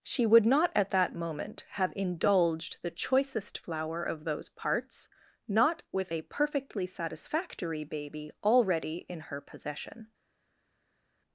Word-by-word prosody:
She 245 - +2
would 225 0 +8
not 290 +9 +5
at 200 -1 +2
that 185 -1 +2
moment 165 -3 -5
have 185 -2 0
indulged 175 -3 +2
the 175 - -3
choicest 260 +3 +1
flower 160 +1 -4
of 155 -1 -4
those 155 -2 -3
parts - - -2 0.4
not 240 +12 +3
with 190 -3 -2
a 165 -1 -2
perfectly 275 - -1
satisfactory 170 - -3
baby 150 0 -7
already 185 -8 +3
in 175 -3 -7
her 145 -3 -7
possession. 150 +11 -7
180 Hz, 125 wpm, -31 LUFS, 160-225 Hz, 0.4 s, would